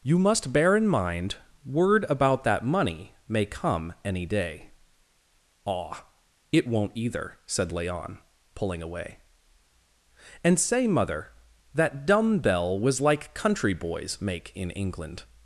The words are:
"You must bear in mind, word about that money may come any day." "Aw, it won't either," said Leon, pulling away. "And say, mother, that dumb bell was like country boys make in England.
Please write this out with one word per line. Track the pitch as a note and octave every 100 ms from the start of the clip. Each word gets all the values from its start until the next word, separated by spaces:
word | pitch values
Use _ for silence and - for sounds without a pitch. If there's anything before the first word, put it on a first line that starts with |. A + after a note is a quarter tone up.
"You | B2+ F3
must | F#3+ A3+ C3+
bear | C#3 E3+
in | G#3 A3
mind, | C3+ F2+ E2+ F#2 - - -
word | B2+ C#3+ F#3 G#3+ G3+
about | C#3 C3+ C3
that | A#2+ G2+
money | A2+ F#3 C3 D#2+ F#2 _ -
may | A2
come | G#2 - F3 E2+ E2 -
any | G2+ F#2
day." | E2+ G#2 E2+ D2+ - - _ _ _ _ _ _ _ _
"Aw, | - F#2 D#2+ - - _ _ _ _
it | D#3+ B2
won't | A2+ G2+
either," | A#2 A#2 D#2 - -
said | - - F2
Leon, | E2+ F2 F2 - G2 _ _ _
pulling | - F#2+ E2+
away. | E2 E2+ - - _ _ _ _ _ _ _ _ _ _ - -
"And | E3+ F3+
say, | - B3 A#3+
mother, | D3+ F#2+ D#2 - - _ _ _
that | C#3+ D#3+ C#3
dumb | C#3+ G#3 A3+ G#3
bell | G#2+ F2+ F2 G2
was | B2 C3
like | C#3+ D3 -
country | - G#3+ G#3 G#2+
boys | F2 E2+ D#2+ C#2+ -
make | G2+ F2 -
in | F#2+ F#2
England. | F#2 G2 F2 D#2 F2 - -